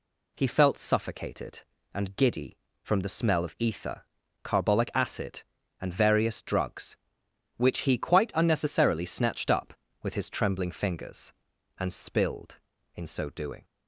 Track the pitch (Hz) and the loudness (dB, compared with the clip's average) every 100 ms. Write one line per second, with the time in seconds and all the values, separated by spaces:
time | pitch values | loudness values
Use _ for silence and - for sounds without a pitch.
0 | _ _ _ - 135 - 147 - - 117 | _ _ _ -4 -2 4 4 4 2 0
1 | - - 73 - - - _ _ _ - | -2 -8 -10 -8 -12 -12 _ _ _ -6
2 | 98 98 131 - 71 _ _ _ - 101 | -4 0 0 0 -10 _ _ _ -2 -2
3 | 95 - 113 90 85 - 117 - 65 55 | 0 0 2 2 0 -2 -2 -2 -8 -10
4 | _ _ _ _ - 101 92 104 120 - | _ _ _ _ -2 0 4 2 2 0
5 | 127 - 71 - - _ _ _ 92 87 | 0 -4 -6 -10 -16 _ _ _ -6 2
6 | 107 107 113 110 - 98 65 - - - | 4 4 2 -2 0 0 0 -4 -6 -6
7 | _ _ _ _ _ - 123 - 143 123 | _ _ _ _ _ 0 0 2 0 0
8 | - 180 220 160 165 151 151 - 127 80 | 4 2 4 0 2 2 2 2 2 2
9 | 90 - 120 - - 107 - - _ _ | -2 0 0 0 0 0 -2 -20 _ _
10 | 101 - - - 104 92 92 - 98 85 | -6 -2 -4 0 0 0 -2 -2 -2 -2
11 | 50 - - _ _ _ _ _ 92 - | -6 -4 -4 _ _ _ _ _ -2 0
12 | - 113 90 57 - - _ _ _ - | 0 2 0 -2 -12 -20 _ _ _ -8
13 | 85 - 76 - 73 57 _ _ | -4 -2 -2 -4 -8 -8 _ _